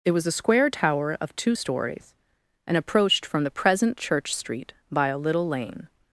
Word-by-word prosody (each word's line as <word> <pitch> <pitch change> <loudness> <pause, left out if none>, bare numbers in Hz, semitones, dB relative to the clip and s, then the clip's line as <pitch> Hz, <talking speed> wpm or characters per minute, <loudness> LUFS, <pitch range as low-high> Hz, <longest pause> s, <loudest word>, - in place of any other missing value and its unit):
It 175 - +3
was 170 -1 0
a 170 - 0
square 245 - +4
tower 150 -1 0
of 155 -2 -7
two 235 -1 0
stories, 235 - -5 0.5
and 170 - +1
approached 195 +5 +3
from 155 -2 -2
the 140 - -2
present 200 - +2
Church 145 -3 -2
street 115 +4 -6 0.2
by 145 -2 +1
a 135 - -3
little 160 +4 -1
lane. 130 -8 -7
160 Hz, 185 wpm, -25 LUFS, 145-190 Hz, 0.5 s, square